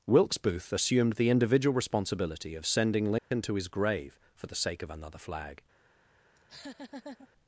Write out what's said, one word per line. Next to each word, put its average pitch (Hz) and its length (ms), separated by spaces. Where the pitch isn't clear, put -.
Wilkes 143 320
Booth 90 340
assumed 117 400
the 117 160
individual 127 460
responsibility 92 800
of 80 100
sending 107 460
Lincoln 117 320
to 110 100
his 95 140
grave 95 520
for - 120
the 92 100
sake - 260
of 85 80
another 78 280
flag. 76 440